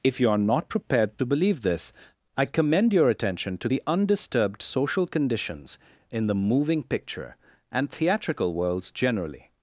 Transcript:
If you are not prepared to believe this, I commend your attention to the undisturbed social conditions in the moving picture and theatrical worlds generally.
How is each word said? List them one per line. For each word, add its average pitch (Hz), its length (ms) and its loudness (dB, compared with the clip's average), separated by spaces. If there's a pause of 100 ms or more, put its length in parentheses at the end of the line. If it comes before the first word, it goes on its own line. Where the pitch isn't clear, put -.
If 135 160 0
you 120 100 6
are 107 80 4
not 110 340 2
prepared 120 500 0
to 135 80 -2
believe 147 380 0
this, 87 300 -2 (440)
I 139 80 2
commend 160 480 2
your 165 160 4
attention 95 500 -2
to - 100 -4
the 120 200 0
undisturbed 160 760 0
social 143 440 -2
conditions 107 720 -4 (320)
in 113 160 -2
the 104 80 0
moving 139 480 2
picture - 540 -6 (340)
and 135 200 -2
theatrical 160 640 -2
worlds 90 360 -2
generally. 92 600 -4 (100)